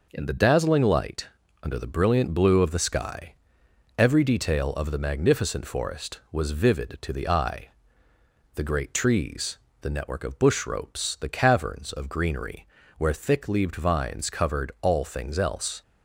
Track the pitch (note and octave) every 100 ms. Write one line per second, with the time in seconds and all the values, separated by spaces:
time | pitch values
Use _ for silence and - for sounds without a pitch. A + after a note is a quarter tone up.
0 | _ D2+ D2 C2+ G#2+ D#3 D#3+ D3+ A#2+ D2+
1 | G1+ - - _ _ _ - B1+ B1+ D#2+
2 | G2+ B2 B2 E2 F#2+ F#2 F2 F2 - C2
3 | G#1+ - - _ _ _ _ _ _ -
4 | B2 D3+ C3+ A2 - D2+ C2+ - D2+ C#2+
5 | C#2+ C#2+ F2+ D3+ F2+ C2+ - C2 G1+ -
6 | - - _ D#2 D2 D2 A#2+ E2 A#1+ -
7 | - C#2 - E2+ C2 - - _ _ _
8 | _ _ _ _ _ - D2+ D2 C#2 -
9 | B2 A2+ A#1 G1+ - - _ _ D#2 C#2+
10 | - C2 A#1 C2+ C#3 - - G#1 - -
11 | - - - - B2+ A#2 B1+ G1+ - -
12 | C#2 D#2+ E2+ C2+ G#1+ G1+ _ _ _ -
13 | D#2 D2+ - C#3 - G#2 F#2 - E2+ E2
14 | B1 - - - E2 C#2+ C2 - F#2 D#2+
15 | C2 - A#1+ D#2 F2+ - - - _ _